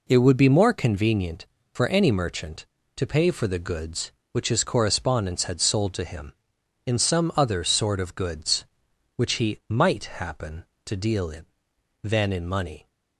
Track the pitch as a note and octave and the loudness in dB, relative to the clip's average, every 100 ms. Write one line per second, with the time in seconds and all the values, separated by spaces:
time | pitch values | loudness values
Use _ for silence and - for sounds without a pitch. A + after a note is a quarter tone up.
0 | - B2+ B2+ C3 C3+ C#3+ A#3 - B2 G2 | 4 6 6 6 6 8 6 4 0 2
1 | G#2+ A2 F2 E2 - _ _ - B2 G3 | 2 2 -2 -8 -16 _ _ -4 0 4
2 | F3+ G2 E2+ - E2+ D#2+ - _ _ - | 4 2 -2 -6 -12 -14 -18 _ _ -6
3 | C3 C#3+ F3 - G#2+ F#2 E2+ E2 D#2+ D#2+ | -2 2 2 0 -2 -2 -4 -6 -6 -8
4 | - _ _ A#2+ - A2+ - B2 G#2+ - | -10 _ _ -4 0 -2 0 2 2 0
5 | C3 B2 G2 F2+ - E2 - A2+ G2+ - | 0 0 -2 -4 -6 -2 0 0 -2 -4
6 | F2 F2 C#2+ _ _ _ _ _ - B2 | -8 -10 -14 _ _ _ _ _ -4 0
7 | - E3+ E3 - C3+ F#2 E2+ - A2 G2 | 2 2 0 0 0 0 -2 0 0 -2
8 | F2+ - F2+ D#2 - - - _ _ _ | -4 -4 -6 -4 -4 -4 -4 _ _ _
9 | _ - A#2+ - A2+ G2+ _ A2 F3+ A#2 | _ -4 -2 0 -2 -4 _ 0 0 0
10 | - - E2+ - E2 D#2+ - _ - G2+ | -8 -10 -10 -10 -12 -12 -16 _ -10 -4
11 | G#2+ G#2+ E2+ D2 - _ _ _ _ _ | -2 -2 -4 -8 -20 _ _ _ _ _
12 | G#2 G#2+ G2+ F#2 E2+ F#2+ F2+ D2+ _ _ | -2 0 0 -2 -2 -4 -4 -10 _ _
13 | _ | _